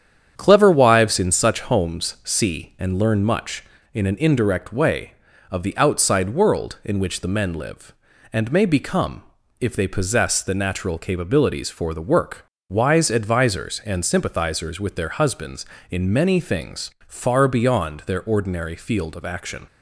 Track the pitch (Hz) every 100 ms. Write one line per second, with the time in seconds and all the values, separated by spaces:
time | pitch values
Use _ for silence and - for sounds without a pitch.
0 | _ _ _ - - 202 208 156 120 113
1 | 110 - 90 - 113 - - 117 85 85
2 | - - - - 104 73 - _ 90 92
3 | 110 104 104 110 - - - _ _ 117
4 | 98 101 160 131 101 92 - 110 151 71
5 | 58 _ _ _ _ 92 95 - 143 -
6 | - 98 92 139 208 117 55 - - 101
7 | 92 - 87 107 98 80 58 - - _
8 | _ _ - 113 113 165 208 143 - 190
9 | 82 60 - _ _ _ 123 - 95 -
10 | 92 113 95 - - 98 98 92 92 82
11 | - 90 87 139 110 71 - - 82 80
12 | 85 165 - - _ _ _ 98 131 165
13 | 160 113 104 117 127 92 - - 107 92
14 | - - 101 - 82 80 80 82 101 -
15 | 82 - 147 - 71 65 - - - 90
16 | 92 113 185 185 - 87 57 50 - _
17 | - - 123 127 135 123 123 120 80 76
18 | - 92 107 107 92 90 82 82 - 104
19 | 80 87 87 90 - - - _